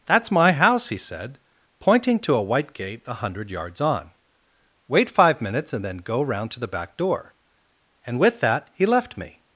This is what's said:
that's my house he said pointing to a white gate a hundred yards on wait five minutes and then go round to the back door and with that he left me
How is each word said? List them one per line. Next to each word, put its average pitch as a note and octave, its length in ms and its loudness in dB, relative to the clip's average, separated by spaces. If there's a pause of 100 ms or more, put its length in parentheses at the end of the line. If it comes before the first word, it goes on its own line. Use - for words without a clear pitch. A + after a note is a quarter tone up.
that's A3 260 0
my F3+ 200 6
house G3+ 380 2
he G2+ 80 -6
said F#2 420 -12 (400)
pointing A#3+ 400 2
to D3 160 0
a A2+ 60 2
white B2 320 -4
gate G#2 340 -10
a B2 80 -8
hundred G2+ 360 -8
yards F2 300 -8
on A#2 300 -2 (760)
wait G3 220 2
five E3+ 320 4
minutes A2+ 320 -4
and G#2+ 100 -6
then F#2 140 -8
go A2 240 -4
round A2+ 300 -4
to - 80 -10
the B2 80 -6
back F2 300 -8
door - 380 -4 (720)
and B2 140 -6
with A3+ 220 4
that B2 320 0
he F#3 120 0
left A#3+ 320 0
me - 260 -14 (120)